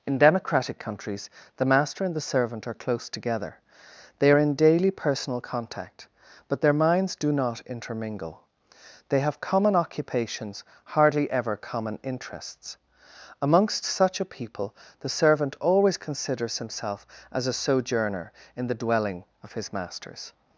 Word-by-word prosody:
In 140 -1 0
democratic 150 -2 +4
countries 105 -2 -8 0.3
the 130 - +1
master 135 +7 +3
and 180 -3 -2
the 155 - -4
servant 120 -3 -1
are 115 - -5
close 120 +1 -4
together; 115 -3 -5 0.6
they 140 0 +6
are 145 - +9
in 145 -1 +3
daily 165 +6 +6
personal 140 -7 -2
contact, 120 -2 -8 0.4
but - - -3
their 150 - +6
minds 170 +5 +2
do 150 -1 0
not 125 -5 -1
intermingle; 110 -8 -8 0.7
they 140 - +3
have 145 +1 -2
common 195 +2 +3
occupations, 120 - -2 0.3
hardly 150 -1 +5
ever 120 -5 -1
common 110 0 -6
interests. 130 -1 -9 0.6
Amongst 170 +9 +4
such 190 0 +2
a 190 - -5
people 110 -4 -8 0.3
the 135 - -6
servant 150 -1 +3
always 190 +1 +4
considers 130 -6 -4
himself 105 -3 -7 0.2
as 130 -1 -3
a 130 - 0
sojourner 115 - -1 0.2
in 125 0 -4
the 125 -2 -3
dwelling 110 -6 -1 0.2
of - - -17
his - - -7
masters. - - -9
130 Hz, 145 wpm, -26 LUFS, 115-150 Hz, 0.7 s, are